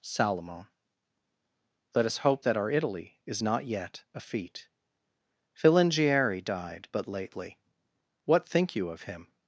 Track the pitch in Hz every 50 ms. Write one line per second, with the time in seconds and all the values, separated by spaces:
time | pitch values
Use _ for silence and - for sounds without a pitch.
0 | - - - - 117 107 98 87 85 85 87 85 101 _ _ _ _ _ _ _
1 | _ _ _ _ _ _ _ _ _ _ _ _ _ _ _ _ _ _ - 120
2 | 113 113 - - - 143 139 135 - 123 110 110 101 107 143 151 165 123 98 87
3 | 85 - _ _ _ - - - 110 110 110 127 143 127 110 98 90 87 - -
4 | _ _ _ 135 - - - 113 90 87 _ - - _ _ _ _ _ _ _
5 | _ _ _ _ _ _ _ _ _ _ _ - - 160 160 180 175 175 156 156
6 | 156 143 139 139 135 113 95 92 92 - 101 90 87 85 85 85 - _ - 107
7 | 95 101 98 98 95 92 - 95 90 87 - _ _ _ _ _ _ _ _ _
8 | _ _ _ _ _ - 156 175 - - - 170 185 175 - 107 92 85 82 -
9 | - - 92 85 85 _ _ _ _